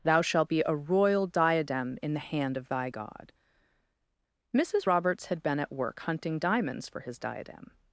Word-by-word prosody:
"Thou 160 +1 +6
shalt 165 -2 +2
be 160 -1 +2
a - - +1
royal 195 +6 +3
diadem 155 -7 +1
in 150 -1 -3
the 150 - -3
hand 140 -4 -3
of 130 0 -8
thy 130 -1 -2
God." 110 -4 -11 1.2
Missus 355 - +2
Roberts 180 0 +2
had 180 -4 -4
been 145 -2 0
at 145 - -4
work 130 - -4
hunting 160 -1 -3
diamonds 220 +8 0
for - - -10
His - - -11
diadem. - - -10
160 Hz, 175 wpm, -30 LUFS, 145-180 Hz, 1.2 s, Thou